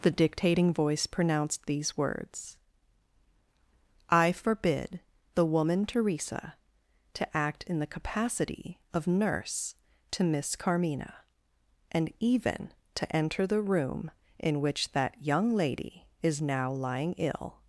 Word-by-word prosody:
The 180 - +6
dictating 170 +2 +4
voice 150 -1 +2
pronounced 155 -4 0
these 150 +2 -1
words: 140 -2 -4 1.5
"I 170 0 +7
forbid 180 -3 -1 0.3
the 175 - +6
woman 165 +4 +3
Teresa 210 - -2 0.6
to - - -3
act 150 0 -1
in 175 - -2
the 150 +2 -4
capacity 215 0 -3 0.2
of 170 -2 0
nurse 185 +4 0 0.3
to 195 - 0
Miss 150 -4 +1
Carmina, 175 -6 -1 0.7
and 160 -1 0
even 235 0 +1 0.2
to - - -4
enter 160 +4 +2
the 210 +2 +2
room 175 -6 -1 0.3
in 150 -3 0
which 145 -1 0
that 135 -1 -1
young 170 +11 +2
lady 180 - -2 0.2
is 160 -2 +1
now 135 -3 0
lying 135 +5 -2
ill. - - -4
165 Hz, 120 wpm, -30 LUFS, 150-185 Hz, 1.5 s, I